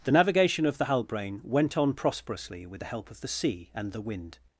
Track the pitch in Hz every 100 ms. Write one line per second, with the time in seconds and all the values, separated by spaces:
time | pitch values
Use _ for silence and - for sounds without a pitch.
0 | - 151 180 185 185 - 156 139 135 131
1 | 110 110 98 101 - 131 151 160 143 139
2 | 151 - - 104 - 90 90 92 - 117
3 | - 104 - - 151 90 87 110 104 113
4 | 107 98 85 - _